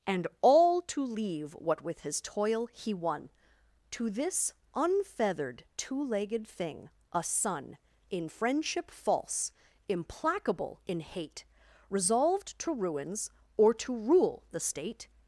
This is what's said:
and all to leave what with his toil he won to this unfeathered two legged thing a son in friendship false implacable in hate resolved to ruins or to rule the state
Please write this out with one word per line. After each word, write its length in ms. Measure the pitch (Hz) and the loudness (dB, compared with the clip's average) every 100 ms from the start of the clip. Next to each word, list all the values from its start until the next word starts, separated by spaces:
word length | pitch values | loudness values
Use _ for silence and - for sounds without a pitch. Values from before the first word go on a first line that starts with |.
| - | 0
and 200 | 190 165 _ | 0 -2 _
all 400 | 240 302 349 349 | 8 8 8 4
to 200 | - - | -2 -4
leave 500 | 262 220 214 156 151 | -4 -2 -4 -4 -8
what 280 | - 165 156 | -4 0 0
with 200 | 170 160 | -2 -6
his 200 | 147 - | -6 -6
toil 460 | - - 208 226 233 | -4 -2 0 0 -4
he 260 | - 220 | -6 -4
won 360 | 190 165 147 - _ _ _ _ _ _ | -2 -2 -2 -8 _ _ _ _ _ _
to 180 | - 226 | -6 -4
this 440 | 202 330 - - - _ | -2 -2 0 -2 -6 _
unfeathered 880 | 240 330 392 381 - 214 156 135 120 - - | -2 2 2 0 -2 0 0 -4 -6 -12 -10
two 240 | - 269 | -6 -4
legged 440 | 285 208 202 226 220 | -2 -2 -2 -4 -6
thing 420 | - 170 113 - _ _ | -6 -6 -6 -16 _ _
a 100 | 175 | -4
son 540 | - - 214 160 123 - _ _ _ | 0 0 0 -2 -6 -16 _ _ _
in 180 | 180 | -6
friendship 680 | 160 - 233 285 311 349 330 | -6 -2 0 0 0 -4 -6
false 600 | - - 175 - - - _ _ _ - | -4 0 0 0 -6 -6 _ _ _ -4
implacable 960 | 180 160 - 311 392 - 180 156 - - | -4 -4 -2 -2 0 -2 -4 -6 -8 -6
in 140 | 170 | -6
hate 440 | 147 185 156 - - _ - - _ | -6 -8 -8 -12 -20 _ -20 -20 _
resolved 680 | 196 180 226 311 392 - - | 0 2 4 4 2 -4 -8
to 120 | - | -4
ruins 580 | 277 185 147 143 208 - _ _ - | -2 -2 -2 -4 -6 -8 _ _ 6
or 180 | 214 | 6
to 200 | 226 - | 6 -4
rule 500 | 240 214 359 202 - _ | -4 4 6 6 0 _
the 100 | 165 | -6
state 480 | - 143 156 - - _ | -4 -4 -8 -10 -16 _